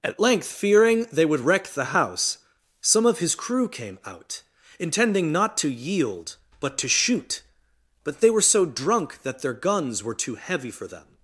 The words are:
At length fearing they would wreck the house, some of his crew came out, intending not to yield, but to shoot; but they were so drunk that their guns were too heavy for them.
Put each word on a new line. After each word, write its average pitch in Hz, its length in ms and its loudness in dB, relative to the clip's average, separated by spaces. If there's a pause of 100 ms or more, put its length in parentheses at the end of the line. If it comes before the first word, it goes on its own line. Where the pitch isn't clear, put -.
At - 160 -6
length 220 280 2
fearing 226 640 4
they 160 140 4
would 151 160 2
wreck 156 280 2
the 135 180 -4
house, 117 520 -2 (420)
some - 260 2
of 233 140 4
his 170 160 0
crew 247 320 -2
came 104 380 -12
out, - 360 -14 (360)
intending 190 520 0
not 196 280 0
to 151 120 -2
yield, 123 680 -4 (240)
but 143 160 -4
to 131 100 -6
shoot; - 540 0 (640)
but 147 160 -2
they 226 80 8
were 220 100 2
so 202 240 4
drunk 160 600 -2
that 127 180 -6
their 131 100 -2
guns 139 500 -2
were 113 120 -6
too 117 220 -6
heavy 131 360 -6
for 95 160 -12
them. 85 160 -16 (200)